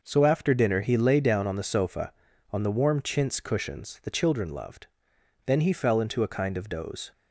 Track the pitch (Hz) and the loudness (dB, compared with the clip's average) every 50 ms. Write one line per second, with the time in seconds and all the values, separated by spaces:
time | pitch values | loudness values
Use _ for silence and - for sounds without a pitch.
0 | _ - - 143 143 151 147 - - 147 131 123 117 101 98 95 104 117 123 113 | _ 0 2 4 4 4 4 2 2 2 4 4 4 4 4 0 2 2 2 4
1 | 117 127 139 147 139 123 110 101 101 101 95 101 95 - - 107 95 90 - - | 4 4 4 4 4 2 2 2 0 -2 -4 -4 -6 -2 0 0 0 0 -2 -6
2 | - - _ _ _ _ _ _ _ _ - 98 104 104 104 117 139 151 151 143 | -8 -8 _ _ _ _ _ _ _ _ -4 -2 -2 -2 0 0 0 2 0 0
3 | - - - 147 139 - - - _ - 113 101 - - 69 65 62 - - - | -4 -2 -2 -2 -2 -2 -4 -8 _ -4 -4 -4 -4 -6 -10 -12 -12 -16 -18 -12
4 | _ 107 - - - 165 156 120 98 80 71 69 50 50 - - - _ _ _ | _ -8 -4 0 0 0 0 0 -4 -6 -6 -10 -12 -12 -16 -20 -20 _ _ _
5 | _ _ _ _ _ _ _ _ _ - 135 151 156 185 180 - - 123 113 113 | _ _ _ _ _ _ _ _ _ 0 0 2 2 0 0 0 0 2 2 2
6 | 113 107 - 120 110 - - - 98 98 95 90 98 107 - 82 82 - - - | 0 -2 -2 -2 -2 -2 -2 -4 -4 -4 -4 -6 -6 -6 -8 -8 -8 -8 -10 -12
7 | - - _ _ _ _ | -14 -16 _ _ _ _